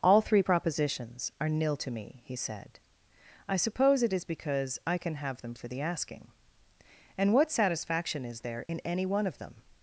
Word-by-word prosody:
"All 195 +4 +9
three 210 -2 +5
propositions 150 -9 0
are 155 - +1
nil 155 -1 +1
to 135 - -4
me" 120 +2 -9
he 125 - -8
said 110 -5 -6 0.7
"I 195 - +1
suppose 265 +7 +4
it 230 -5 +2
is 185 -1 0
because 140 -5 -2
I 175 +1 +2
can 170 -2 -4
have 140 -3 -5
them 120 0 -8
for 120 - -11
the 125 +3 -6
asking! 165 +1 -4 0.9
And 200 +3 +4
what 300 +4 +6
satisfaction 165 - +1
is 120 -1 -8
there 120 -1 -5
in 165 0 -5
any 180 +2 -1
one 200 +1 +1
of 165 - -5
them? - - -12
165 Hz, 190 wpm, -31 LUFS, 130-190 Hz, 0.9 s, All